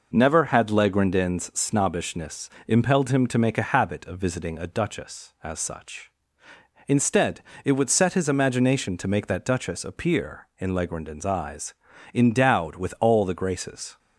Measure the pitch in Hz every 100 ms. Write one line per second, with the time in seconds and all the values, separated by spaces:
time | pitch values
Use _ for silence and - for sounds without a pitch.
0 | _ 113 131 165 143 120 107 104 104 98
1 | 95 92 90 90 - - - 110 95 85
2 | - 87 76 - - - - 113 117 139
3 | 127 135 123 120 113 107 104 135 98 82
4 | - 92 95 85 82 80 85 113 110 -
5 | - - - _ 82 80 - - - -
6 | - _ _ _ - - _ _ - 143
7 | - 208 123 82 - - 143 135 135 -
8 | 185 185 147 139 135 127 127 135 - 90
9 | 98 101 - 92 - 127 - 87 95 -
10 | 170 147 - - - _ 95 92 87 82
11 | 78 76 98 92 73 73 - _ _ -
12 | - 120 120 113 131 107 80 87 92 -
13 | 113 113 95 85 95 90 - - - -
14 | _